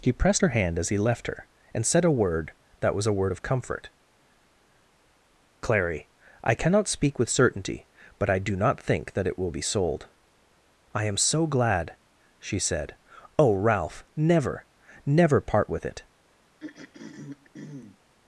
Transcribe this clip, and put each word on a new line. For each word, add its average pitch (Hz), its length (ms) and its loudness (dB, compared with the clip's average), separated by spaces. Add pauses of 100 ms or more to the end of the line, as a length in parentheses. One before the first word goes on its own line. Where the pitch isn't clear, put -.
He 127 100 2
pressed - 320 2
her 185 80 4
hand 90 300 0
as 85 100 -2
he 101 100 0
left 113 280 -2
her, - 200 -8 (280)
and 113 100 -2
said 170 200 2
a 170 60 4
word 85 420 0 (280)
that 104 140 0
was 104 120 -2
a 107 60 2
word 95 200 0
of 92 120 -6
comfort. - 460 -6 (1700)
"Clary, 87 480 0 (340)
I - 100 2
cannot 190 320 2
speak - 320 -2
with 120 120 0
certainty, - 560 0 (320)
but 101 100 0
I 98 100 2
do 101 180 -2
not 107 240 0
think - 340 -4
that 95 120 -2
it 90 120 -4
will 90 140 -4
be - 100 -8
sold." 87 460 -2 (840)
"I 104 100 -2
am 104 120 -2
so 156 300 0
glad!" 117 500 0 (420)
she - 200 -6
said. 76 380 -4 (420)
"Oh, 127 160 6
Ralph, 98 500 0 (120)
never, 156 500 0 (400)
never 143 340 4
part - 300 0
with 82 160 -6
it." - 180 -10 (2250)